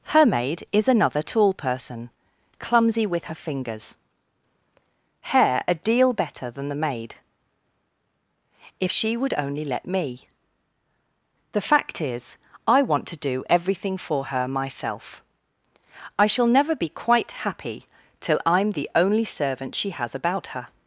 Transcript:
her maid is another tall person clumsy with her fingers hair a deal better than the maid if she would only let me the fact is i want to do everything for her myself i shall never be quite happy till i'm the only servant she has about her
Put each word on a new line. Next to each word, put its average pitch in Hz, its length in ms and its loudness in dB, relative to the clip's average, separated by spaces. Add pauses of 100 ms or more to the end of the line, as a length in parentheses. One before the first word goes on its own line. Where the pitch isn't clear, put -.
her 311 200 6
maid 143 460 0
is 208 160 2
another 180 340 4
tall 202 320 2
person 123 560 -6 (500)
clumsy 226 460 2
with 170 200 -2
her 165 100 -10
fingers 123 640 -8 (1300)
hair 156 420 2
a 180 80 0
deal 240 360 2
better 151 380 -6
than 139 200 -8
the 143 140 -2
maid 117 340 -6 (1600)
if 185 120 -2
she 220 280 0
would 247 180 -2
only 143 300 -4
let 131 220 -4
me 160 420 -4 (1200)
the 208 100 0
fact - 400 2
is 127 380 -6 (260)
i 247 160 4
want 165 280 0
to 131 320 -4
do - 100 -10
everything 185 480 0
for 139 280 -4
her 127 200 -2
myself 131 720 -4 (960)
i 208 120 4
shall 240 180 4
never 285 300 4
be - 120 -4
quite - 440 0 (100)
happy 127 460 -6 (320)
till 160 260 2
i'm 190 260 4
the 156 220 -4
only 202 300 4
servant 135 500 -4
she - 160 -4
has 123 240 -6
about 170 340 -4
her 123 200 -10 (180)